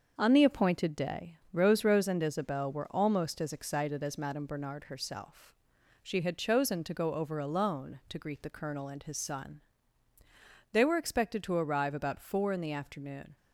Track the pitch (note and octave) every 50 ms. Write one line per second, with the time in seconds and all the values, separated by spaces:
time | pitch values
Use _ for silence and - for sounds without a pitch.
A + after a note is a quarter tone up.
0 | _ _ _ - G#3+ A3+ C4 C#4+ D4 C4 - - G3+ F3+ F3 - - E3 D3+ -
1 | C3+ - - - - E3+ E3 _ _ - - E3 F3+ G3+ A3 G#3+ - G#3+ G#3 G3+
2 | F#3+ G3 F#3 F3 D#3+ D#3 D3 E3 C#3 - C#3+ C#3 C#3 C#3 C#3+ D3 C#3+ - - F3+
3 | G3+ G#3+ G#3+ F#3+ E3 D3+ - - E3 D3 D#3 - - - - D3 D3 D3+ D3 C#3
4 | D3 D3 C#3+ - D3+ C#3+ C#3+ D3 D3 C#3 D3+ C#3+ C#3+ C#3 C#3 D3 - - C#3 C3+
5 | - - C3+ G2+ G2+ - - - - - _ _ _ _ _ _ _ _ _ _
6 | _ - - F#3+ D#3+ F3+ E3+ - - - A3 B3+ C#4 - G3+ E3+ D#3+ - E3 -
7 | E3+ D#3+ - D#3 D#3+ D3 D#3 D3+ C#3+ C#3+ D#3 F3+ G#3 G#3 E3 C3+ C3+ D#3 E3 C3+
8 | _ - - D#3+ - D#3 C#3+ - - D#3 - - D#3+ D3+ D3 C#3+ C#3 C#3 C#3 C#3+
9 | - D3+ D3 - - - D3 C3+ C3+ C#3+ D3+ D3+ _ _ _ _ _ _ _ _
10 | _ _ _ _ _ _ _ - - - - - _ _ - G#3+ B3 D4+ E4+ E4+
11 | - - - A#3+ A3+ - - G#3 F3+ - F3+ E3+ E3 D3 D3 C#3+ C#3+ C#3+ C#3+ D3
12 | D3 C#3 C3 - - - - G3 G3+ G3+ G3 F3+ E3 D#3 D3 C#3+ C#3 - - C#3+
13 | C#3 C#3+ C#3 C#3 D3 - C#3+ _ _ _